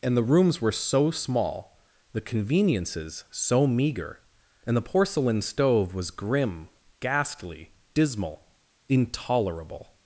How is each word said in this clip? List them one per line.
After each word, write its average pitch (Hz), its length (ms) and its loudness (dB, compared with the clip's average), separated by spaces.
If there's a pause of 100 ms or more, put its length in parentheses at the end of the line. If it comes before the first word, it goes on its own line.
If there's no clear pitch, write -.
And 123 140 2
the 120 60 4
rooms 165 380 4
were 113 100 2
so 143 400 2
small, 113 680 -4 (340)
the 110 80 -4
conveniences 107 1080 -2
so 131 360 2
meager, 117 560 -2 (420)
and 117 100 0
the 117 60 2
porcelain 131 600 0
stove 113 520 0
was 92 180 -6
grim, 101 580 -4 (300)
ghastly, 92 760 -6 (180)
dismal, 110 540 -2 (420)
intolerable! 113 1040 -2 (100)